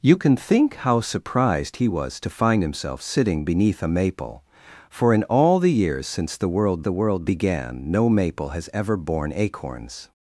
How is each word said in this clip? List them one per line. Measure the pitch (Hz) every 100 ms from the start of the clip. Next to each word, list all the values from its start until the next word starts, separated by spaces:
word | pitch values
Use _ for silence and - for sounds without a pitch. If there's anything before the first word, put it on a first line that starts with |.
You | 127 185
can | 151
think | 127 - 226 294 -
how | 131 120
surprised | - 98 - 127 127 78 71
he | - 120
was | 85 65 -
to | -
find | - 113 110
himself | 82 71 73 65
sitting | - - 110 80
beneath | 76 85 104 90
a | 82
maple, | 87 95 - 58 57 _ _ - - -
for | - 120
in | 107
all | - 123 160 185
the | 180
years | 127 90 67 -
since | - 80 -
the | 95
world | 90 104 85
the | 98
world | 90 107 95
began | 82 87 95 82 60 64 69
no | 95 117
maple | 104 87 - 73
has | 85 -
ever | 104 104 104
borne | 78 80 76
acorns. | 73 104 - 69 62 57 - - _